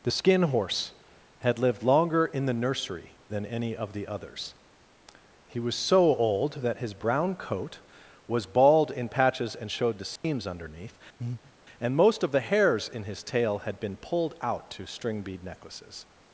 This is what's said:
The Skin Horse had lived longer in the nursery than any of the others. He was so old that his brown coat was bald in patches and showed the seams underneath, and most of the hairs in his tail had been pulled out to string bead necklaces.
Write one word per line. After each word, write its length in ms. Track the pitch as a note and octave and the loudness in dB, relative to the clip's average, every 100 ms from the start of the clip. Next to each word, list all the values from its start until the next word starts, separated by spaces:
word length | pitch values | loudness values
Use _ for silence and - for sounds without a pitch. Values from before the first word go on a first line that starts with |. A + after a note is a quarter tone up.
The 80 | - | -2
Skin 300 | - F#3 F#3 | 2 4 6
Horse 520 | E3+ B2 F#2+ - - - - - _ _ | 4 2 0 -4 -6 -12 -20 -20 _ _
had 200 | B2 A#2 | 0 2
lived 240 | B2+ G#2 | 2 2
longer 420 | A2 C#3+ E3+ D#3+ | 4 4 4 2
in 220 | D#3+ C#3 C3+ | 2 0 -2
the 80 | |
nursery 640 | A#2+ B2 C#3 - F2 D#2 - _ | 0 0 -2 -6 -10 -12 -20 _
than 180 | G#2+ | -6
any 300 | G#2 A#2 A#2 | -4 -4 -4
of 160 | A2 G#2+ | -4 -6
the 160 | G2+ G2 | -6 -8
others. 480 | G2+ - - - - _ _ _ _ - - _ _ | -8 -10 -12 -14 -14 _ _ _ _ -20 -20 _ _
He 140 | _ A#2+ | _ -6
was 160 | A#2 | -4
so 400 | - - F#3+ E3+ | -4 2 6 6
old 460 | A#2+ A2+ G2 D3 D3 | 4 2 2 -2 -2
that 160 | A#2+ A2+ | -4 -2
his 160 | A#2+ | -6
brown 420 | F#2+ G#2+ C3+ F3+ | -4 0 0 0
coat 440 | F#3 - F#2+ B2+ - - - - - | -4 -6 -6 -6 -14 -20 -20 -20 -20
was 220 | - A#2 G2+ | -4 -4 0
bald 440 | B2+ C#3 D#3 D3+ | 6 8 6 2
in 180 | C#3+ A#2+ | -2 -4
patches 480 | C3+ C3 - A#2+ - | 2 2 2 -6 -6
and 120 | A2 | -10
showed 300 | - A#2+ G#2 | -2 -2 -2
the 60 | |
seams 420 | F#2+ - E3 C#3 G2+ | -10 -6 -4 -4 -6
underneath, 500 | F2 E2 D#2 F#2 - - _ A#2+ A#2+ - _ - - | -8 -12 -12 -16 -16 -20 _ -8 -8 -12 _ -20 -4
and 160 | A#2+ C#3 | 0 6
most 260 | G3+ A3 | 6 6
of 80 | D#3+ | 0
the 80 | C3+ | 0
hairs 480 | A2+ G#3 G3 A2+ - | 2 4 4 2 -2
in 160 | A#2 | -8
his 180 | G#2 G2 | -8 -10
tail 380 | - B2 A2+ G#2 | -2 0 2 0
had 220 | - G2 | -4 -6
been 160 | G#2 F#2+ | -6 -8
pulled 380 | - F3 D#3+ - | -4 -2 -2 -4
out 300 | A#2+ F#2 - | -4 -4 -8
to 160 | - F#2 | -14 -12
string 360 | - A#2+ G#2+ | -6 -4 -4
bead 200 | G2 F#2 | -6 -10
necklaces. 640 | F#2 D#2+ E2 - - - - _ _ | -12 -14 -16 -18 -18 -20 -20 _ _